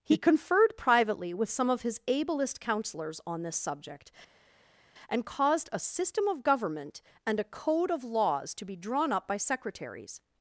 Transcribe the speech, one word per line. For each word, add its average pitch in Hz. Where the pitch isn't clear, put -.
He 302
conferred 359
privately 214
with 208
some 247
of 247
his 233
ablest 285
counselors 175
on 170
this 170
subject, 147
and 233
caused 294
a 190
system -
of 311
government 160
and 214
a 208
code 339
of 277
laws 196
to 202
be 190
drawn 247
up 190
by 202
secretaries. 151